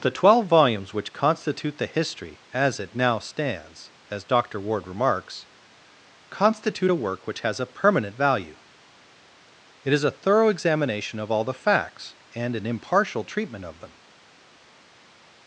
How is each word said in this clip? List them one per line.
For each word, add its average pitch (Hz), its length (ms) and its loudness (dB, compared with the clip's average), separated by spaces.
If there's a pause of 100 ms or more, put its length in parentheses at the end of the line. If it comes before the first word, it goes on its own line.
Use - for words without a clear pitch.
"The 135 80 0
twelve 208 380 4
volumes 123 480 4
which - 180 -4
constitute 151 640 -2
the - 80 -2
history 104 560 -6 (100)
as 131 280 -2
it 98 160 -10
now 120 240 2
stands," - 720 -8 (180)
as 104 140 -8
Doctor 120 360 0
Ward 101 280 -4
remarks," 98 580 -2 (840)
constitute 208 600 0
a 180 60 4
work 101 320 -4
which 107 140 -8
has 107 180 -2
a 127 60 -2
permanent 123 500 0
value. 117 440 0 (1200)
It 135 80 0
is 143 140 2
a 139 120 0
thorough 214 300 4
examination 151 720 0
of 107 100 -6
all 110 140 2
the 123 160 -6
facts - 560 -2 (180)
and 120 220 -4
an 104 100 -6
impartial 120 600 -2
treatment 120 400 -8
of 80 160 -14
them. - 160 -20 (1500)